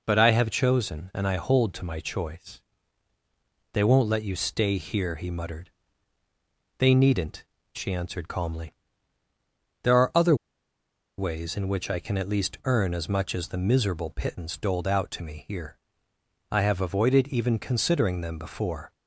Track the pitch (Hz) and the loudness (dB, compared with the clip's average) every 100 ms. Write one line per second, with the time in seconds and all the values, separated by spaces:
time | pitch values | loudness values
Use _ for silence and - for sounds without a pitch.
0 | - 104 117 113 113 - 127 131 110 78 | 2 4 6 4 2 2 2 2 0 -8
1 | 90 - 98 92 - 135 110 - 87 80 | -8 -2 -2 -2 2 2 2 -2 -6 -6
2 | - 101 80 80 - - _ _ _ _ | -6 -4 -6 -8 -16 -20 _ _ _ _
3 | _ _ _ _ _ _ _ 107 104 131 | _ _ _ _ _ _ _ 0 4 4
4 | 110 110 107 92 - - 101 98 - 104 | 4 -2 -2 -4 -4 -2 0 0 -2 -2
5 | 90 80 87 85 82 82 90 _ _ _ | -2 -4 -6 -6 -6 -10 -14 _ _ _
6 | _ _ _ _ _ _ _ _ 131 131 | _ _ _ _ _ _ _ _ 4 6
7 | 135 107 80 - _ _ _ - - 90 | 6 4 -2 -8 _ _ _ -10 -4 -4
8 | 87 92 82 92 85 82 82 _ _ _ | -4 -8 -6 -4 -4 -4 -8 _ _ _
9 | _ _ _ _ _ _ _ _ 123 123 | _ _ _ _ _ _ _ _ 4 4
10 | 127 170 170 143 _ _ _ _ _ _ | 6 4 4 2 _ _ _ _ _ _
11 | _ - 95 80 82 - 98 98 - 90 | _ -6 -4 -4 -6 -4 -2 -2 -2 -6
12 | - 98 95 104 92 - 131 123 95 87 | -2 -4 0 -2 -2 -6 -2 0 0 -2
13 | 80 98 92 92 82 92 92 131 107 82 | -2 -2 0 -4 -4 -2 2 2 2 -2
14 | 82 - - - 82 - 101 90 90 98 | -4 -2 -4 -6 -10 -4 -2 -2 0 0
15 | - - 80 76 - 95 80 _ _ _ | -2 -8 -10 -10 -8 -8 -8 _ _ _
16 | _ _ _ _ _ 104 104 92 90 98 | _ _ _ _ _ 0 2 2 0 0
17 | 117 135 131 123 117 113 - 123 - 165 | 4 4 2 -2 0 -2 -2 -2 0 2
18 | 104 90 85 82 78 - 98 76 - _ | 2 0 -4 -6 -10 -4 -4 -4 -10 _